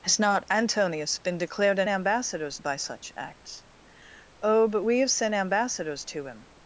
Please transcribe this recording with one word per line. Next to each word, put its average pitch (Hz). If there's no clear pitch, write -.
Has -
not 202
Antonius 190
been 180
declared 196
an 190
ambassadors 190
by 139
such -
acts? -
"Oh, 220
but 208
we 240
have 262
sent 214
ambassadors 190
to 143
him." 110